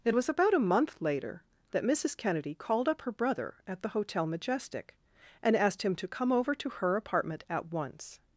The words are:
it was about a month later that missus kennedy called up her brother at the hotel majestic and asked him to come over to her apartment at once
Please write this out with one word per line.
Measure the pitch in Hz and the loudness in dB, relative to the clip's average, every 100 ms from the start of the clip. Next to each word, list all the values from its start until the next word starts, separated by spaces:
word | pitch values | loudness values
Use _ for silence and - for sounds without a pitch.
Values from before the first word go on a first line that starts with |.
it | 233 | 2
was | 233 254 | 2 2
about | 302 392 | 2 4
a | 370 | 4
month | 190 190 302 - | 4 4 2 0
later | 156 143 - 170 _ _ _ | -2 -2 -4 -12 _ _ _
that | 185 | 0
missus | 220 302 294 | 2 2 0
kennedy | - 214 165 147 | -2 -2 0 -4
called | 156 - 226 254 | -8 0 2 2
up | 311 | 0
her | - | -6
brother | 202 240 262 117 - - | -2 -2 0 -6 -8 -10
at | 185 | -6
the | 214 | -4
hotel | 214 208 190 160 | -2 -2 -2 -2
majestic | 165 - 254 - - - _ _ _ - - | -2 -2 -4 -4 -10 -10 _ _ _ -20 -2
and | 233 220 | 2 4
asked | 202 - | 2 2
him | 202 185 | -2 -2
to | 185 | -6
come | - 254 | -2 2
over | 247 247 | 2 0
to | 285 269 | -4 -6
her | - 180 196 | -2 0 0
apartment | - 175 160 160 - | 0 -2 -2 -8 -4
at | 165 165 | -6 -4
once | 165 139 - - - _ | -6 -6 -8 -18 -18 _